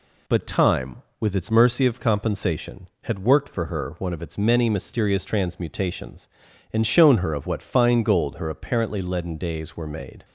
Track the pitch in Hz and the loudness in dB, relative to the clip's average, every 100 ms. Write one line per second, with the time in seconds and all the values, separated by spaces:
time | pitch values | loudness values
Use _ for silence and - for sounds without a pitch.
0 | _ _ _ 113 - - 135 80 65 - | _ _ _ 0 0 2 4 2 -2 -12
1 | _ _ 107 95 - 110 120 - 127 113 | _ _ -2 -2 2 4 4 4 -2 0
2 | 117 104 113 101 98 80 - - 95 _ | -2 0 0 0 -2 -2 -6 -14 -18 _
3 | - 101 98 143 - - 80 82 67 85 | -6 -2 2 2 2 -6 -4 -4 -6 -6
4 | 92 82 80 - 107 120 117 101 - - | -6 -4 -6 -2 2 2 2 0 -2 -2
5 | 104 98 - 107 90 - 82 - 95 - | 0 0 0 -2 -2 -4 -8 -4 -4 -4
6 | 58 - - _ _ - _ 110 110 - | -12 -14 -20 _ _ -20 _ -2 2 6
7 | 160 113 87 73 82 80 - 127 120 120 | 6 6 2 -2 -2 -6 -2 0 2 2
8 | 110 92 73 73 80 78 - 120 113 101 | 2 2 0 -4 -6 -6 -4 -2 -2 -4
9 | 90 90 85 80 87 80 78 - 78 76 | -4 -4 -4 -6 -4 -4 -6 -8 -8 -8
10 | 67 - - | -10 -14 -20